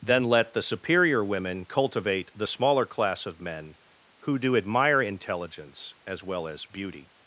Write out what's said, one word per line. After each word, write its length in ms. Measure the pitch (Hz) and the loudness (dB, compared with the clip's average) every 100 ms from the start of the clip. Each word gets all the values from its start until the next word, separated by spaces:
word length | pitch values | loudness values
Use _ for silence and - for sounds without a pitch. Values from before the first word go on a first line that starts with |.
"Then 220 | 110 127 | 4 4
let 300 | 120 120 113 | 6 4 4
the 80 | 110 | -2
superior 640 | - 110 - 175 175 127 | -2 -4 2 4 4 4
women 420 | 101 98 92 92 90 | 2 -2 -2 -6 -2
cultivate 680 | - 135 113 101 95 90 | 0 0 0 0 -2 -4
the 140 | 101 104 | -6 -6
smaller 400 | - 135 139 120 | 0 2 2 0
class 400 | - 104 90 101 | 0 -2 -2 -8
of 140 | 82 | -10
men 360 | 87 80 78 78 _ _ _ _ | -10 -10 -12 -20 _ _ _ _
who 180 | - 139 | -4 -2
do 180 | 131 123 | 2 2
admire 460 | 98 120 143 139 | 2 2 4 2
intelligence 920 | 107 98 - 90 85 - 73 69 - - - | 0 -6 -6 -6 -6 -10 -16 -14 -16 -14 -10
as 160 | 92 | -10
well 240 | 92 90 82 | -6 -6 -6
as 200 | 73 - | -10 -12
beauty. 440 | 98 98 76 67 _ | -8 -10 -10 -20 _